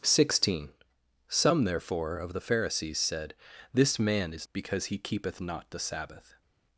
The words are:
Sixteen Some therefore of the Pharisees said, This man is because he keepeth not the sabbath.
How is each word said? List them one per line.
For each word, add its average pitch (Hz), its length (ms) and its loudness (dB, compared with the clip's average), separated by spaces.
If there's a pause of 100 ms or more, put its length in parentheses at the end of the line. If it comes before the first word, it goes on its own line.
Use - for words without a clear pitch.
Sixteen 92 640 4 (580)
Some 160 360 4
therefore 85 540 0
of 85 160 -6
the - 80 -4
Pharisees 92 560 -2
said, 78 380 -4 (360)
This 135 280 4
man 104 340 2
is 92 200 -10
because 98 320 -2
he 101 140 -4
keepeth 95 420 -4
not 85 300 -6
the 87 80 -8
sabbath. - 560 -8 (420)